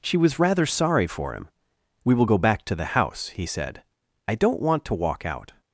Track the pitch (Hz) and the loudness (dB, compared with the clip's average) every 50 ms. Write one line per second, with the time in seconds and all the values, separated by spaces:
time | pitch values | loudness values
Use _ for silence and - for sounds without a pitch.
0 | - - - 175 165 165 139 - 170 180 196 180 160 - - - 165 165 170 131 | -4 0 2 4 4 2 4 2 2 2 2 2 0 0 0 0 0 2 2 2
1 | 90 82 - - 71 67 58 50 - - _ _ _ _ _ _ _ _ _ _ | 0 0 -4 -8 -8 -8 -8 -10 -14 -16 _ _ _ _ _ _ _ _ _ _
2 | _ 123 127 120 120 107 110 92 95 110 107 - _ - 98 80 80 - - 131 | _ 2 4 4 4 4 4 4 4 2 0 0 _ -6 -6 -4 -4 -2 0 0
3 | 95 62 - - - - - - 90 - - - 71 64 - - _ _ _ _ | -2 -2 -4 -12 -14 -12 -10 -10 -8 -8 -6 -6 -6 -8 -8 -14 _ _ _ _
4 | _ _ _ _ _ - 110 113 190 233 254 - - 156 160 147 _ - 110 82 | _ _ _ _ _ -6 0 2 2 0 2 0 0 0 0 0 _ -4 -4 -2
5 | 85 80 73 - - 85 73 60 - - _ _ _ _ | -2 -2 -2 -4 -6 -8 -8 -8 -12 -18 _ _ _ _